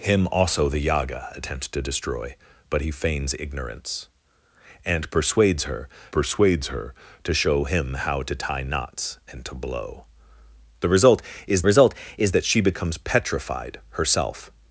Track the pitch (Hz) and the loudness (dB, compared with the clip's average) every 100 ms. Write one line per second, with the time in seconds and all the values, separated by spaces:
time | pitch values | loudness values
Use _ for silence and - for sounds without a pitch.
0 | - 101 92 92 90 - 73 73 76 76 | 4 2 2 2 2 2 0 0 0 0
1 | 65 64 - 69 65 67 - 71 65 67 | -2 -8 -12 -12 -12 -10 -6 -6 -4 -6
2 | - 60 60 - _ _ _ 76 78 73 | -6 -6 -8 -14 _ _ _ -4 -2 -4
3 | 82 73 67 - 71 71 62 57 - - | -4 -2 -4 -6 -8 -8 -10 -12 -10 -12
4 | - _ _ _ _ _ - - - 85 | -12 _ _ _ _ _ -20 -12 -4 -2
5 | - 80 76 - 104 82 - 58 - - | 0 0 2 4 4 2 -4 -8 -10 -18
6 | - 76 71 - 101 85 67 60 57 - | -4 -2 -2 4 4 4 -2 -8 -10 -16
7 | - - - 71 80 71 69 87 65 67 | -20 -10 -4 0 2 0 0 -2 -2 -4
8 | - 69 65 69 - 69 67 71 60 - | -4 -4 -6 -6 -6 -6 -4 -6 -6 -10
9 | - - - 62 62 65 64 62 50 - | -12 -12 -16 -14 -12 -8 -6 -6 -8 -12
10 | - _ - - - - - _ 87 92 | -20 _ -20 -20 -20 -20 -20 _ 2 8
11 | 127 107 - - - 95 98 104 120 - | 8 8 0 -16 0 2 6 8 6 4
12 | - - 104 90 - 117 98 - 85 80 | -16 -2 2 2 2 2 2 0 -4 -4
13 | - 123 - - - 64 60 - - - | 0 0 0 -6 -4 -8 -8 -14 -10 -4
14 | 80 - 58 - - _ _ | 0 0 0 -6 -20 _ _